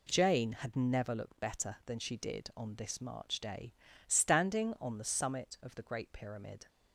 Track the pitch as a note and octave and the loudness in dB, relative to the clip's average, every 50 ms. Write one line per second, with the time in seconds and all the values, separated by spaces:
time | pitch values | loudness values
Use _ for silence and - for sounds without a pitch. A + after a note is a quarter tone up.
0 | _ - - F3 F3+ F#3+ F3+ B2+ A#2 A2 A2+ - - A#2+ - C3 B2+ B2 B2+ B2+ | _ 2 4 6 6 6 6 4 4 2 -2 -4 -6 -2 0 2 2 4 4 2
1 | B2 - A#2+ A2 - - - _ - A2 - - - G#2 G#2+ - _ - A#2+ A2+ | 2 0 -2 -4 -4 -8 -6 _ -6 -4 -4 -4 -6 -6 -6 -10 _ -6 -6 -4
2 | - - A#2+ G#2+ - A2+ G#2 G#2 - - - - A#2 G#2+ G#2 A2 A2 - - - | -4 -6 -6 -4 -4 -6 -6 -6 -8 -10 -10 -8 -8 -8 -6 -8 -8 -8 -6 -8
3 | B2+ B2 A#2 G#2+ - - - - - G#2+ G2 - - A#2 _ _ - - - - | -6 -8 -8 -10 -6 -6 -6 -6 -4 -6 -8 -8 -10 -12 _ _ -20 -20 -20 -20
4 | - - - - - - - D#3 F3+ F#3+ G#3 A3 A3 A3+ A3+ - - B2 A2+ G#2 | -4 2 4 4 8 8 8 8 8 4 2 0 0 0 -2 -2 -4 -4 -4 -2
5 | G#2+ - - - C#3 C3 C3+ C3 - _ - _ - B2+ - - A2+ - A#2+ A2+ | -4 -2 0 0 0 0 0 -2 -6 _ -14 _ -12 -10 -10 -10 -6 -6 -6 -6
6 | A2 _ - - - G#2 G#2+ G#2 G2+ G#2 G2+ G#2 - _ _ _ _ _ | -6 _ -12 -12 -10 -10 -10 -10 -10 -10 -12 -12 -16 _ _ _ _ _